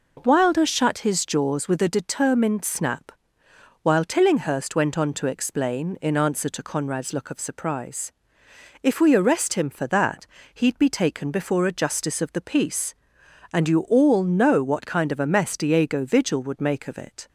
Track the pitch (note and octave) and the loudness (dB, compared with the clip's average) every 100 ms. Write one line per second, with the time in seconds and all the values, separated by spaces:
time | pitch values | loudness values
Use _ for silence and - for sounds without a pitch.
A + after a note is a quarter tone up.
0 | _ - A#3+ D#4 F#4 D#4+ D#4 - B3 - | _ -4 2 4 4 4 0 2 0 0
1 | G#3+ F#3 - D3+ C#3 C#3+ - F3 F#3+ G#3 | -2 -2 -2 0 0 -2 -2 0 2 0
2 | F3 - C4+ B3 A3+ G#3+ - - C#3+ A#2+ | -4 0 2 2 2 0 -4 -4 -4 -4
3 | - _ _ _ _ - - _ D#3+ D#3 | -12 _ _ _ _ -20 -20 _ 2 2
4 | E3 - F#4 C#4 D#3+ C3+ - D#3+ D3+ D3+ | 2 2 4 4 0 -4 -2 0 0 0
5 | D3+ C#3 C#3 C3 - C#3+ B2+ B2+ E3 F#3+ | -2 -2 -4 -4 -6 -2 -2 -2 -6 -4
6 | D#3 D3 D3+ - D3 - - D#3 C#3 C3 | -2 0 0 -2 -6 -8 -6 -6 -4 -6
7 | B2+ F3+ - - - - E3 C#3 - - | -6 -8 -8 -10 -10 -8 -6 -6 -8 -12
8 | - _ _ _ _ - - - C4+ - | -12 _ _ _ _ -20 -20 -4 -4 2
9 | E4 A#3+ G3 E4 - - D3 - C3 G3 | 4 6 4 0 -2 -2 -4 -4 -2 0
10 | C3+ - - - - - B3 - C#4+ - | 0 -2 -18 -20 -20 -2 0 2 0 2
11 | E3 - C#3+ F#3 - F3+ F#3 F3+ D3 - | -2 -2 -4 -4 -2 0 0 0 -2 -2
12 | D#3+ - D#3+ F3 - D4 E3 - - _ | -6 -4 -4 -6 -2 -2 0 -4 -8 _
13 | _ _ _ - - F3 D#3 D#3+ - A#3+ | _ _ _ -20 -4 -2 2 0 4 4
14 | D4 G#3+ F#3 F3+ C4+ F#3+ C3 D3 - F3+ | 6 4 2 2 4 4 2 -4 -2 -2
15 | D#3 C#3 C#3+ G3+ E3+ - D3 D#3+ D#3 C#3+ | -2 -2 0 0 0 -4 2 2 2 -2
16 | C3 B3+ C4+ C#3 B2+ C#3 D3 C#3+ - A2+ | 2 0 2 -4 -4 -4 -2 -2 -6 -12
17 | - - - | -14 -18 -20